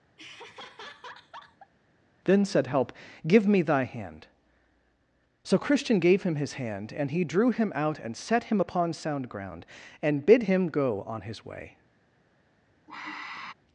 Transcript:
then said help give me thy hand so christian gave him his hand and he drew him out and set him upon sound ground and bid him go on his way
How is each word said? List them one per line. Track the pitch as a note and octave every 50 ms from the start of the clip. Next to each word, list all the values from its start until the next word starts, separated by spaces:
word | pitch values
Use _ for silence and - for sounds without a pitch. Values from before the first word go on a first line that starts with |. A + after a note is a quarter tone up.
| _ _ _ _ D#4 - - - A4+ - - - C5 - - - G#4 C#5+ - - - C5 B4 - _ _ - - - _ _ _ - _ _ _ _ _ _ _ _ _ _ _ _
then | - F#3+ G3+ G3+
said | G3 - D#3 B2
help | A#2+ C#3+ C3+ B2 - - - - - - - -
give | D#3 F#3 A#3 G3
me | G3+ G3+ F#3+
thy | D#3+ D3 D3+ C3+ B2+
hand | - - B2 G2+ E2+ D#2 D#2 - _ _ _ _ _ _ _ _ _ _ _ _ _ _ _ _ _ _ _ _ _ _ _ _
so | - G3
christian | F3+ - - D4 C#4 - - A#3+ F#3
gave | D3+ F3 F#3+ G3 -
him | F#3 D#3
his | C#3+ D3 C3 -
hand | - B2+ A2+ G#2 G2 G#2 A2+ -
and | - C#3+ C3
he | C#3 F3+ F3+
drew | C#3 D3+ F#3 A#3 B3+
him | G#3 - A3 G3 -
out | C#3+ D3+ D#3 D3+
and | - - A2+ A2+
set | - - - A3 A#3+ -
him | - A3
upon | G3+ F3 - - F3+ E3+ E3+
sound | D#3 - - E3 D3 C#3 B2+ A#2
ground | - G#2 G2 F#2+ E2 E2+ - - - - - - - -
and | - D3+ D3+ C#3 C#3+
bid | - A3+ C4+
him | A3+ F#3 F#3+ F#3 F#3 E3
go | - D3 C#3 C3 G#2+ G2
on | - - A2+ A2
his | F2+ A2 G#2 - -
way | G2+ G2 F#2 E2 - - _ _ _ _ _ _ _ _ _ _ _ _ _ _ _ _ _ _ _ _ _ _ - - - - D4+ - - - - - - - - - _ _ _